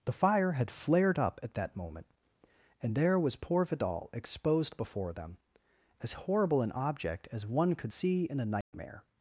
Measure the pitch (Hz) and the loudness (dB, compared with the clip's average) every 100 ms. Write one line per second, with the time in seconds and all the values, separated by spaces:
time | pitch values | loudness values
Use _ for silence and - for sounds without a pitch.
0 | - - 185 208 185 139 117 - - 170 | -4 2 4 4 2 0 -2 -4 2 4
1 | 190 180 107 - 113 - 95 95 85 80 | 6 4 0 -2 -8 -6 -6 -6 -10 -10
2 | - _ _ _ _ _ _ _ 117 110 | -16 _ _ _ _ _ _ _ -2 2
3 | 170 185 151 - - 175 175 151 95 87 | 4 4 2 -2 0 0 2 0 -2 -2
4 | - 117 - - 156 160 151 - 113 104 | -6 -8 -6 -2 2 2 0 -4 -6 -4
5 | 92 85 82 90 _ _ _ _ _ _ | -4 -6 -10 -12 _ _ _ _ _ _
6 | 120 - - 208 190 143 110 - 139 143 | -6 -4 0 2 4 2 2 0 -4 -2
7 | 82 82 - 113 104 127 175 170 120 - | -4 -4 -8 -8 -2 2 2 2 -2 0
8 | 185 185 175 139 110 104 - - - - | 0 0 0 -2 0 -2 -4 -12 -12 -14
9 | _ _ | _ _